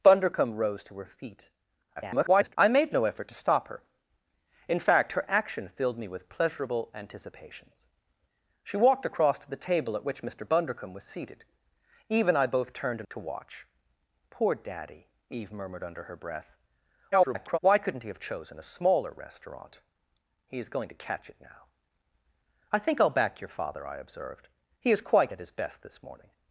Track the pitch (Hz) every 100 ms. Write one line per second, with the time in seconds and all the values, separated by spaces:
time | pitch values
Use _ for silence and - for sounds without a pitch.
0 | 196 196 185 - 127 107 110 101 - 98
1 | 95 _ 123 98 - _ _ _ _ -
2 | - 262 160 190 202 - 202 262 311 139
3 | 110 - - - - 147 - - _ _
4 | _ _ _ _ _ _ - 175 - 160
5 | - - - 202 - - 95 - 127 117
6 | 104 90 _ - 165 - 131 120 113 107
7 | 101 101 - - 78 - - _ _ _
8 | _ _ _ _ _ _ - 202 247 262
9 | - - 151 139 - 135 - 175 117 107
10 | 139 131 117 - 107 160 156 120 98 95
11 | - 180 120 - - _ _ _ _ _
12 | _ 220 180 156 131 127 123 - 131 117
13 | 101 113 82 - - - - _ _ _
14 | _ _ _ - 214 139 - 87 76 78
15 | _ _ _ 123 101 104 95 90 87 85
16 | 85 85 85 78 - _ _ _ _ _
17 | _ 190 160 120 - 170 185 202 196 131
18 | 113 95 - 95 78 76 - - 180 165
19 | 90 69 71 - - 67 - - _ _
20 | _ _ _ _ _ 127 110 131 107 -
21 | - 98 - - 62 - _ _ _ _
22 | _ _ _ _ _ _ _ 208 320 302
23 | 180 131 107 - 95 - 76 73 69 71
24 | 65 - 67 - _ _ _ _ 247 208
25 | - 208 143 95 87 - 85 - - -
26 | - 62 - _ _